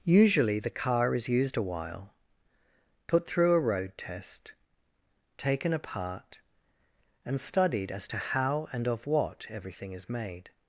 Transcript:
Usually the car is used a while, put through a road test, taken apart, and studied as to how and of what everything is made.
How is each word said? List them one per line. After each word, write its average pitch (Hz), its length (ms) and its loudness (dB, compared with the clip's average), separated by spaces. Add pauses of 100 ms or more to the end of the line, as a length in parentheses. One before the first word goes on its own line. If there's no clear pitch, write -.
Usually 170 560 6
the 110 100 -4
car 123 440 0
is 123 160 -4
used 127 280 2
a 120 40 0
while, 87 520 -6 (920)
put 170 200 2
through 175 260 4
a 170 60 6
road 98 380 0
test, - 560 -12 (840)
taken 139 360 0
apart, 92 640 -8 (840)
and 135 160 -4
studied 135 520 0
as 101 180 -8
to 113 100 -6
how 139 560 -2
and 120 140 -2
of 117 200 -2
what 135 400 0
everything 95 460 -10
is 90 160 -12
made. 104 400 -8 (200)